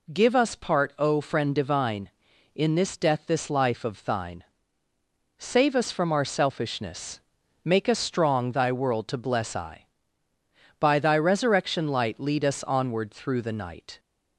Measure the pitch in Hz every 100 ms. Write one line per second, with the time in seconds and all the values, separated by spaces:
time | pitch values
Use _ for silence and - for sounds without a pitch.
0 | - 147 233 247 226 - - 151 139 -
1 | 151 151 - 160 143 143 135 143 123 104
2 | 98 _ _ _ _ - 156 156 190 -
3 | 165 151 - 160 - 143 131 117 117 98
4 | - 104 87 87 - _ _ _ _ _
5 | _ _ _ _ - 247 285 254 - -
6 | 170 151 139 - 139 - 117 - 98 -
7 | - - _ _ _ _ 156 190 220 226
8 | - - 156 127 123 123 127 127 131 113
9 | 110 127 123 120 113 98 80 80 _ _
10 | _ _ _ _ _ _ _ _ 151 147
11 | 156 151 160 196 247 196 - - 151 131
12 | 113 - 139 147 139 - - 131 127 113
13 | 107 - - 127 113 110 90 80 - -
14 | _ _ _